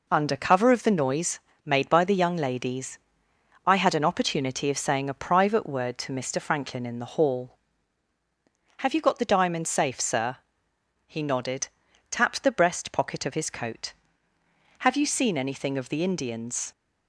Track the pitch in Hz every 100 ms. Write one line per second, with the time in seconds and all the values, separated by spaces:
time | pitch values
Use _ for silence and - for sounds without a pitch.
0 | _ 165 147 139 - 185 240 247 - 185
1 | 131 143 175 - _ _ - 139 135 165
2 | 180 196 175 175 139 127 127 127 127 -
3 | _ _ _ _ _ _ - 190 190 160
4 | 151 - 165 160 131 131 143 139 - 135
5 | 139 135 - 180 202 220 - 139 123 123
6 | - 131 - 175 - 156 135 127 120 120
7 | 120 - 151 127 127 _ _ _ _ _
8 | _ _ _ _ _ _ _ - 269 320
9 | 302 - 240 196 180 165 165 - 147 -
10 | - 120 117 131 _ _ _ _ _ _
11 | _ 156 147 127 123 131 - _ _ _
12 | _ - - - 269 240 175 - - -
13 | - - - 160 - - 117 113 - -
14 | _ _ _ _ _ _ _ _ 254 269
15 | 294 - 254 156 131 135 143 135 127 147
16 | 185 175 127 113 117 - - _ _ _